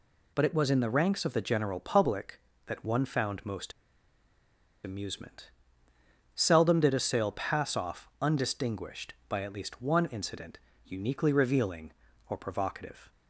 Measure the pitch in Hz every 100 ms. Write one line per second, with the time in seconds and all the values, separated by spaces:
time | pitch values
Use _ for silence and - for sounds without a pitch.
0 | _ _ _ - 143 160 135 135 117 127
1 | 180 196 147 120 - 110 107 90 - 202
2 | 156 98 - - _ _ - 113 107 120
3 | 135 135 104 98 101 95 - - _ _
4 | _ _ _ _ _ _ _ _ 95 98
5 | 101 - - - - _ _ _ _ _
6 | _ _ _ - - 165 170 170 147 131
7 | - 120 107 - - 151 143 113 90 -
8 | - _ 147 151 127 - 123 101 80 -
9 | - - _ 101 98 101 92 - 127 165
10 | 170 110 - 92 82 - _ _ - 92
11 | 104 139 156 143 127 135 104 82 80 _
12 | _ _ - 95 - 92 95 - 85 -
13 | - _